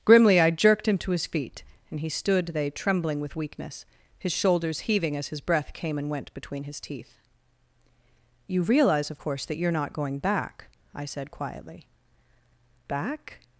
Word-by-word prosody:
Grimly, 220 Hz, -4 st, +10 dB
I 165 Hz, -1 st, +7 dB
jerked 215 Hz, +7 st, +5 dB
him 210 Hz, -2 st, +4 dB
to 185 Hz, -, -4 dB
his 175 Hz, -3 st, 0 dB
feet, 125 Hz, -, -5 dB, 0.3 s
and 155 Hz, -, -6 dB
he 160 Hz, +1 st, -4 dB
stood 185 Hz, +3 st, +1 dB
they 150 Hz, -4 st, -2 dB
trembling 160 Hz, -2 st, -1 dB
with 145 Hz, -1 st, -7 dB
weakness, 155 Hz, -2 st, -8 dB, 0.3 s
his 185 Hz, -, -3 dB
shoulders 170 Hz, -3 st, +1 dB
heaving 180 Hz, -9 st, 0 dB
as 145 Hz, -2 st, -4 dB
his 150 Hz, -2 st, -7 dB
breath 160 Hz, -3 st, 0 dB
came 155 Hz, -3 st, -4 dB
and 145 Hz, 0 st, -4 dB
went 145 Hz, -2 st, -6 dB
between 140 Hz, +1 st, -9 dB
his 145 Hz, -1 st, -9 dB
teeth. -, -, -11 dB, 1.3 s
"You 185 Hz, -1 st, 0 dB
realize, 170 Hz, -, +4 dB
of 150 Hz, -, -13 dB
course, 140 Hz, -2 st, -5 dB
that 155 Hz, -, -5 dB
you're 175 Hz, +1 st, 0 dB
not 150 Hz, -3 st, -2 dB
going 140 Hz, -2 st, -4 dB
back?" -, -, -2 dB, 0.3 s
I 145 Hz, -, -7 dB
said 140 Hz, -1 st, -8 dB
quietly. -, -, -10 dB, 1.0 s
"Back?" 215 Hz, -, -5 dB
160 Hz, 170 wpm, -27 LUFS, 145-180 Hz, 1.3 s, Grimly